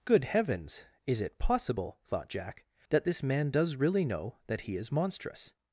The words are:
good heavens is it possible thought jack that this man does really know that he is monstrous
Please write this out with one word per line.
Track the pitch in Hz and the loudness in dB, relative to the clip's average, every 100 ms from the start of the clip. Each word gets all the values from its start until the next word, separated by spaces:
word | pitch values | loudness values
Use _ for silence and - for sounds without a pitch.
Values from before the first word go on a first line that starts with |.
good | - 214 | 6 4
heavens | 127 208 196 92 76 - - _ | 6 0 0 -2 -4 -12 -14 _
is | - 113 | -2 -2
it | 98 _ | -2 _
possible | - 240 - 113 87 - | 2 2 0 -4 -4 -10
thought | _ 95 - | _ -4 -4
jack | - 90 - _ _ _ | -8 -8 -14 _ _ _
that | 151 | 2
this | - 175 | 2 -2
man | 135 139 147 | 0 0 2
does | 143 165 | 2 0
really | 135 147 196 | 2 2 2
know | 156 85 98 - - | 0 -2 -6 -12 -6
that | 110 | -6
he | - 92 | -4 -6
is | 110 | -2
monstrous | 143 185 - - - - _ _ | -2 -2 -4 -10 -12 -16 _ _